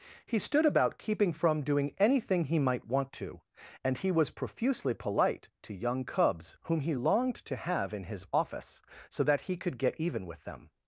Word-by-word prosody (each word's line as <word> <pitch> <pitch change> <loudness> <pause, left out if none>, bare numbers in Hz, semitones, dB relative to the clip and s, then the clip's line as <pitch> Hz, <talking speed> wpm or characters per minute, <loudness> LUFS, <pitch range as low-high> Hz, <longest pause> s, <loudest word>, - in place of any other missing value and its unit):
He 225 - 0
stood 300 +8 +3
about 305 - +4
keeping 210 -4 +1
from 155 -1 +2
doing 145 0 0
anything 205 -6 +3
he 160 +3 +1
might 130 -6 0
want 135 +2 -1
to, - - -9 0.4
and 130 -1 0
he 190 - 0
was 165 -3 +3
profusely 230 - -1
polite - - 0
to 105 - -10
young 120 +6 -2
cubs 80 -7 0
whom 165 0 0
he 155 +1 -1
longed 235 - +2
to - - -6
have 140 - -2
in 100 -3 -6
his 95 +1 -8
office - - -2 0.3
so - - -1
that 145 -1 +3
he 185 -1 -4
could 175 -6 -4
get 130 +5 0
even 160 - -2
with 85 -1 -12
them. - - -12
150 Hz, 195 wpm, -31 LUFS, 125-185 Hz, 0.4 s, about